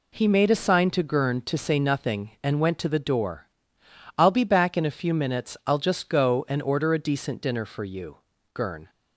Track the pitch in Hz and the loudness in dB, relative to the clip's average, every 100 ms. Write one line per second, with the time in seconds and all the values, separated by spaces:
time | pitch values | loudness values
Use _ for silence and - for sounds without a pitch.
0 | _ - 214 196 202 226 - 180 180 180 | _ 0 2 4 4 2 4 4 4 0
1 | 151 147 131 123 - 160 - 147 139 139 | 0 0 2 -2 -2 -6 0 0 2 0
2 | - 104 104 _ 139 147 160 165 160 151 | -2 -4 -6 _ -2 0 0 0 -2 -2
3 | 139 127 98 80 _ _ _ _ _ - | -2 -2 -2 -6 _ _ _ _ _ -20
4 | - - 175 220 226 190 175 - 156 - | -12 4 4 4 2 2 2 0 -2 -2
5 | 170 165 139 127 - - - 143 170 180 | -2 0 0 -2 -6 -10 -2 0 0 -4
6 | - 151 131 123 - 143 135 143 156 160 | -2 2 2 0 -2 -4 -2 -2 0 -2
7 | 151 139 - 120 135 120 107 - 101 95 | -2 -4 -4 -6 -4 -4 -6 -8 -8 -8
8 | 82 73 _ _ _ - 104 80 80 _ | -10 -14 _ _ _ -6 -6 -6 -16 _
9 | _ | _